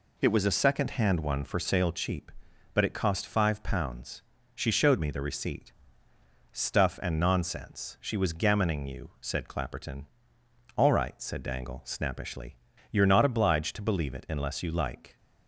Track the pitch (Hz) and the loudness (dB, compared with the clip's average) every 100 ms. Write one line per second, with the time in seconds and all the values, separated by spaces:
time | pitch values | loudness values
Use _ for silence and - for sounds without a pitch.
0 | _ _ 131 104 101 - 139 139 139 - | _ _ 2 4 2 2 0 0 -4 0
1 | 107 90 76 69 69 87 - 92 90 85 | 2 2 0 -2 -2 -4 0 2 2 -2
2 | - 85 - - - - - - 98 - | -6 -8 -10 -16 -18 -20 -4 0 0 0
3 | 107 92 - 110 107 104 - 98 69 60 | 0 0 -2 2 2 0 0 0 0 -6
4 | - - _ _ _ - 113 - 147 113 | -12 -16 _ _ _ -4 -2 4 4 4
5 | 76 71 71 - 87 71 - - - - | 0 -2 -4 -4 -6 -6 -12 -20 -20 -20
6 | _ _ - _ - - - 104 92 - | _ _ -20 _ -18 -8 0 4 4 2
7 | 87 80 87 92 87 - - - - - | -2 2 4 2 0 -8 -10 -14 -14 -12
8 | - 101 92 82 104 104 87 76 69 67 | -6 -2 -2 2 2 4 2 0 -4 -8
9 | 67 _ - 78 69 - 65 67 - 67 | -12 _ -6 -6 -4 -8 -6 -8 -8 -10
10 | 69 _ _ _ _ _ - - 143 98 | -12 _ _ _ _ _ -10 2 4 4
11 | 60 - - 73 65 65 64 62 - - | 0 -8 -8 -6 -4 -6 -6 -10 -10 -4
12 | 71 64 62 - 60 - _ _ _ 104 | -4 -4 -10 -10 -12 -16 _ _ _ 2
13 | 98 98 139 117 98 78 78 - 101 95 | 6 6 4 4 2 2 0 -4 -2 0
14 | 73 65 - 76 71 - 85 82 67 - | -2 -4 -6 -4 -4 -4 -4 -2 -2 -6
15 | - _ _ _ | -18 _ _ _